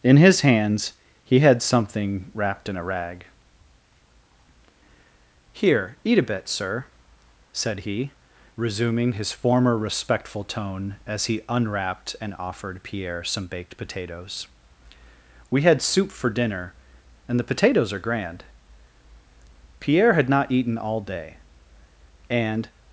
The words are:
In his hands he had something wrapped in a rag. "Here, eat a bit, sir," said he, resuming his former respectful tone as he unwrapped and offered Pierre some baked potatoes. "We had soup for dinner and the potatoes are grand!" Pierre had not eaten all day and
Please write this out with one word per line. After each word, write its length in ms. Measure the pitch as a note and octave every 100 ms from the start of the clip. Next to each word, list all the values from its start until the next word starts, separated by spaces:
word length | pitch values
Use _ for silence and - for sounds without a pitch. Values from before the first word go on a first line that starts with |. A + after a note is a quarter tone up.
In 140 | B2 C#3
his 240 | F#3 F#3
hands 520 | C#3+ A2+ G#2+ G#2 - - _ _
he 160 | _ B2+
had 200 | D3 B2
something 640 | - B2 G#2 A2 G2+ G2 F#2+
wrapped 360 | G#2+ G2+ G2 -
in 80 | F#2
a 60 |
rag. 400 | F2 F#2 E2+ F2+ - _ _ _ _ _ _ _ _ _ _ _ _ _ _ _ _ _ _ _ _ _ _
"Here, 460 | - G3 B2 G2 -
eat 120 | G#3+ A3+
a 60 |
bit, 260 | A#2+ F#2+ -
sir," 380 | - F#2+ A2+ - _ _ _ _ _ _
said 300 | - A#2 G2
he, 320 | G#2 G2+ C#3 _ _ _ -
resuming 600 | - A#2 G2+ A#2 A#2 A#2+
his 180 | G#2 G#2+
former 440 | - B2 B2 B2+ A#2
respectful 680 | G#2+ - - A2 - G#2+
tone 520 | G2+ - G2+ F#2+ G2 G2
as 200 | - G#2+
he 160 | - A2 -
unwrapped 680 | B2 A2+ G2+ F#2 F#2 - -
and 120 | G#2+ F2+
offered 460 | F2+ F#2 G2 F2
Pierre 400 | - G2 F2+ F2
some 220 | E2+ - F2+
baked 300 | F2+ F2+ -
potatoes. 720 | G2 G2 F2 E2+ F#2+ - - _ _ _ - - - - _ - -
"We 120 | C3+
had 200 | E3+ C#3+
soup 300 | - F#3+ G3
for 180 | - A#2+
dinner 440 | G#2+ A#2 F#2+ F#2 - _ - - - -
and 100 | B2
the 140 | A#2+
potatoes 420 | B2+ A3 A3+ G#2+
are 60 | G2
grand!" 460 | A2 A#2 F2 F2 - - _ - - _ _ - _ _ - - - -
Pierre 320 | - D#3+ A#3
had 160 | E3+ B2+
not 220 | C#3 C3+
eaten 280 | B2+ A#2+ A2+
all 220 | G#2+ A2
day 380 | G2+ F2+ D#2 - - - _ - - _ - _ -
and 400 | A#2+ A2 A2 A2+ _ _